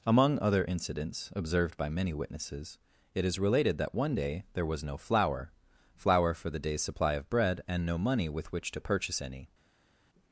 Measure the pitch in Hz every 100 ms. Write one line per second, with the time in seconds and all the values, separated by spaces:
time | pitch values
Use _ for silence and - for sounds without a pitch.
0 | - 117 139 143 104 98 - 90 - 76
1 | 76 - - - 78 87 85 - 76 80
2 | 92 73 - 78 - 71 76 - _ _
3 | _ 95 90 87 98 131 123 80 76 107
4 | 151 113 71 82 - - 80 78 73 69
5 | - 110 87 65 65 _ _ _ _ _
6 | 95 90 85 80 82 76 76 76 - -
7 | 78 73 69 117 101 90 - 90 85 85
8 | 110 131 82 73 - 87 - - - 98
9 | - - 67 65 78 _ _ _ _ _
10 | _ _ _